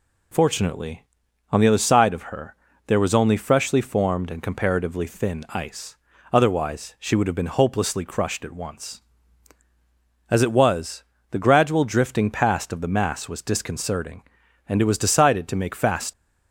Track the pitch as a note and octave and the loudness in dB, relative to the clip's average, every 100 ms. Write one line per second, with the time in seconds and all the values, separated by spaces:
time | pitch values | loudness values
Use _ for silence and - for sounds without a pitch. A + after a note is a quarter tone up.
0 | _ _ _ - D#3+ - F#2 D2+ D#2+ D#2 | _ _ _ 0 2 2 -4 -4 -10 -12
1 | _ _ _ _ _ G#2 A2 G#2+ - B2 | _ _ _ _ _ 4 4 4 4 4
2 | A2 E2+ - - D#2+ _ _ _ - G#2 | 4 0 -10 -14 -16 _ _ _ 0 2
3 | G2 A2+ A2 G#2 - C3+ - C3+ B2 G#2 | 4 4 4 2 2 0 2 -2 0 0
4 | F#2+ F2+ F2 E2 F2+ F2 G2 F#2 E2+ F2 | 0 -2 -6 -8 -8 -4 0 0 -2 -6
5 | E2 - G#2 E2 - - D2+ - - _ | -8 -4 -6 -6 -8 -10 -10 -14 -18 _
6 | _ _ - B2 A#2+ F2+ D2+ D2+ - _ | _ _ -2 2 2 0 -4 -8 -14 _
7 | - G#2+ F#2+ E2+ E2+ - C3 G#2+ G2+ G2 | -2 0 0 -2 -4 0 0 0 -4 -6
8 | E2+ - E2+ - E2+ F2 E2 - - - | -6 -4 -4 -6 -12 -12 -14 -14 -18 -18
9 | _ _ _ _ _ _ _ _ _ _ | _ _ _ _ _ _ _ _ _ _
10 | _ _ _ A#2 A#2+ A#2 C3 F2 F2+ - | _ _ _ 0 2 4 4 2 -6 -14
11 | _ _ _ G2+ G#2+ C#3+ D#3 D#3+ B2+ A#2+ | _ _ _ 0 6 6 6 0 0 0
12 | B2+ - G#2 - A#2 F2+ - E2+ E2+ G2+ | 0 0 -2 2 0 0 -4 -8 -2 -2
13 | F#2 C#2+ - E2+ - G#2 - E2 - F#2 | -2 -4 -10 -10 -4 -4 -4 -8 -4 -4
14 | D#2+ D#2+ _ _ _ _ - G#2 A2 G#2 | -6 -14 _ _ _ _ -4 0 0 0
15 | G#2+ - D3 G2+ E2+ F#2+ F#2 - A#2 F2 | 0 4 4 2 -4 -4 -4 -2 -2 -2
16 | - _ _ _ _ | -8 _ _ _ _